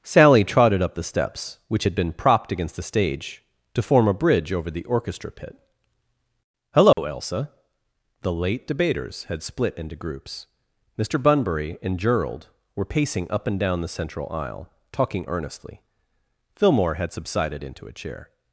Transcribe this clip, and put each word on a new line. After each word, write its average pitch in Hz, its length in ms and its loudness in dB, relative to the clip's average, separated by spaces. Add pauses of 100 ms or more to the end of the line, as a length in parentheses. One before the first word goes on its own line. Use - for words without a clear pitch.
Sally 139 400 8
trotted 104 380 4
up 87 140 0
the 85 80 -6
steps - 640 -4
which 110 180 -2
had 95 100 0
been 85 200 0
propped - 380 2
against 85 260 -4
the 87 60 -8
stage 80 600 -2 (300)
to 110 100 0
form 120 240 4
a 101 60 4
bridge 95 400 2
over 85 180 -4
the 82 140 -8
orchestra - 440 -4
pit. - 280 -16 (1160)
"Hello, 165 300 6
Elsa." 76 480 -4 (680)
The 92 100 -2
late 90 340 -2
debaters 139 600 -4
had 80 180 -6
split - 340 -4
into 80 200 -8
groups. - 500 -10 (500)
Mister 113 220 -2
Bunbury 95 640 2
and 95 160 -2
Gerald 85 480 -2 (300)
were 98 80 -2
pacing 135 440 -2
up - 160 -4
and 101 140 -2
down 92 220 0
the 82 80 -4
central 78 420 -8
aisle, 71 380 -8 (240)
talking 107 340 -2
earnestly. 78 540 -8 (760)
Fillmore 104 400 4
had 85 160 -4
subsided 78 520 -6
into 65 240 -14
a 52 60 -16
chair. - 360 -14 (240)